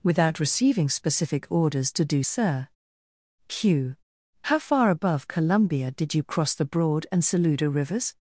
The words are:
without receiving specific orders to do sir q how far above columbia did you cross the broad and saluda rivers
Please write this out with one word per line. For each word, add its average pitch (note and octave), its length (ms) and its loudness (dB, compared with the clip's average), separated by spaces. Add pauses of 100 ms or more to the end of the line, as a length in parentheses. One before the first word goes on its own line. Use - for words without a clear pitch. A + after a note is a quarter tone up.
without E3 360 2
receiving F#3+ 500 2
specific D3 600 -2
orders D3 400 0
to - 120 0
do C#3+ 200 0
sir C#3+ 460 -2 (760)
q C#3 500 0 (460)
how D4+ 160 0
far C4 300 2
above E3 380 0
columbia E3 640 0
did D3+ 240 -4
you D#3 80 2
cross - 320 -2
the D#3 100 -2
broad D#3 480 -2
and F3 100 2
saluda D3+ 460 0
rivers D3 460 -4 (220)